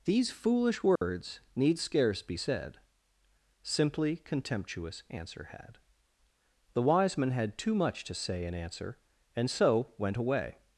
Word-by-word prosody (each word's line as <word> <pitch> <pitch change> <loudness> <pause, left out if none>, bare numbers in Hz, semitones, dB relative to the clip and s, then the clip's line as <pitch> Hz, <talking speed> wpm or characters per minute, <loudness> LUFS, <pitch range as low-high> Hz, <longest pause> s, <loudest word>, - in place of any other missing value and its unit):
These 230 +7 +3
foolish 240 0 +2
words, 90 - +1
need 145 +7 +4
scarce 110 - +2
be 90 -5 -8
said, 85 - -4 0.8
Simply 155 +1 +1
contemptuous 130 - -6
answer - - -11
had. - - -18 0.9
The 120 - +1
wise 185 +6 +5
man 130 -2 +1
had 110 -3 -2
too 220 -1 0
much 175 -6 0
to 90 - -8
say 90 -1 -3
In 85 0 -6
answer, 85 -1 -8 0.4
and 120 +2 0
so 115 -1 +4
went 100 +1 -2
away. 130 +3 -1
130 Hz, 140 wpm, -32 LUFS, 100-165 Hz, 0.9 s, wise